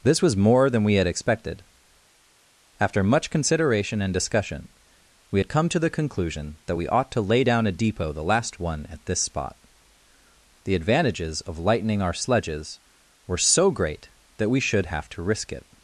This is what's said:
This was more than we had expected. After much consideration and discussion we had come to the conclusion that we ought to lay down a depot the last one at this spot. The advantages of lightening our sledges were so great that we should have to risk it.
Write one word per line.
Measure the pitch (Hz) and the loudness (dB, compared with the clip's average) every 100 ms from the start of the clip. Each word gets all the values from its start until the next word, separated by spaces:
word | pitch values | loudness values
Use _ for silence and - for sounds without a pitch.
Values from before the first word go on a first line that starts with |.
This | 120 160 | 2 4
was | 160 | 2
more | 98 104 127 135 | 4 6 6 4
than | 117 | 4
we | 104 | 4
had | 101 | 4
expected. | 87 - - 110 - - - _ _ _ _ _ _ _ _ _ _ _ | 2 0 -2 -2 -4 -12 -16 _ _ _ _ _ _ _ _ _ _ _
After | 101 104 | -2 0
much | 95 147 - | 2 2 0
consideration | 160 139 156 156 107 101 107 | -2 0 0 2 0 0 -4
and | 98 | -2
discussion | 90 - 113 - 73 - _ _ _ _ _ _ | -2 0 -2 -2 -12 -14 _ _ _ _ _ _
we | 98 | -2
had | 95 | 0
come | 151 165 | 0 0
to | 175 | 0
the | 160 | 0
conclusion | - 151 - 85 78 73 76 | -2 -4 -2 -4 -4 -10 -12
that | - | -6
we | 87 85 | -4 0
ought | 117 135 | 0 0
to | 123 | -2
lay | 98 120 | 2 2
down | 123 117 | 4 2
a | 110 | 0
depot | 85 113 - 80 | 0 -2 -2 -6
the | 76 | -4
last | 80 113 113 - | 0 0 -2 -6
one | 82 80 73 | -6 -6 -10
at | 80 - | -12 -6
this | 90 | -4
spot. | - - 65 - _ _ _ _ _ _ _ _ _ _ | -4 -6 -8 -12 _ _ _ _ _ _ _ _ _ _
The | - | -2
advantages | 92 80 135 143 87 80 78 | -2 2 2 2 -2 -6 -8
of | - 80 | -10 -4
lightening | 90 113 110 104 | 0 0 0 0
our | 95 | -2
sledges | - - 120 - 76 76 - _ _ _ _ | -2 0 0 0 -8 -10 -18 _ _ _ _
were | - 90 | -8 -2
so | - - 190 | 2 4 2
great | 139 80 73 - _ _ - | 2 -4 -4 -16 _ _ -4
that | 107 | 0
we | 131 | 0
should | - 104 92 | 2 0 0
have | 80 - | -6 -8
to | - | -8
risk | 85 107 - | -4 -4 -4
it. | - - _ | -12 -14 _